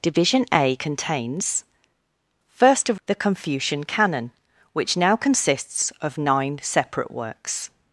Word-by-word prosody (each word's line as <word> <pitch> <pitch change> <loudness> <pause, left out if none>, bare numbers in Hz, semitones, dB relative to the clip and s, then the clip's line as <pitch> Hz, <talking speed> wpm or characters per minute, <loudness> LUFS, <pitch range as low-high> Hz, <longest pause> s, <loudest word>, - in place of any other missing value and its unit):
Division 175 +10 +3
A 130 -1 +3
contains, 145 - -3 0.9
first 260 0 +5
of 210 -5 -1
the 200 - -1
Confucian 150 -8 -2
Canon, 160 - 0 0.4
which - - 0
now 185 +5 +5
consists 250 - +1
of 150 -2 -5
nine 140 0 0
separate - - -2
works. - - -6
155 Hz, 115 wpm, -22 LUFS, 135-205 Hz, 0.9 s, first